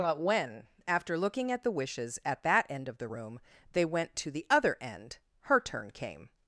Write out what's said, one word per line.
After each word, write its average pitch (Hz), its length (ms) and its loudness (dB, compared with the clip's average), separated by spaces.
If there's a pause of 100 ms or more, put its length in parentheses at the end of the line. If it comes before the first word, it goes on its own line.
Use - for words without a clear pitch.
"But 160 180 0
when, 156 480 0 (200)
after 175 280 0
looking 202 360 0
at 247 100 -2
the 247 80 2
wishes 135 560 -4
at 139 160 -2
that 190 300 4
end 135 180 -6
of 117 80 -12
the 120 100 -6
room, 113 360 -10 (320)
they 175 120 4
went 165 300 -2
to - 160 -6
the 147 180 -8
other - 300 4
end, 110 400 -12 (220)
her 269 180 4
turn 107 320 -6
came. 82 400 -12 (160)